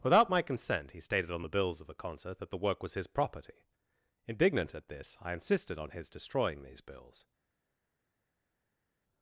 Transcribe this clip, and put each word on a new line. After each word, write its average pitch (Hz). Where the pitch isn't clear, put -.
Without 185
my 180
consent, 95
he 85
stated 90
on 87
the 82
bills 90
of -
the 78
concert 90
that -
the 95
work 95
was 92
his 95
property. -
Indignant 117
at 78
this, 71
I 87
insisted 87
on 76
his 82
destroying 87
these 65
bills. 62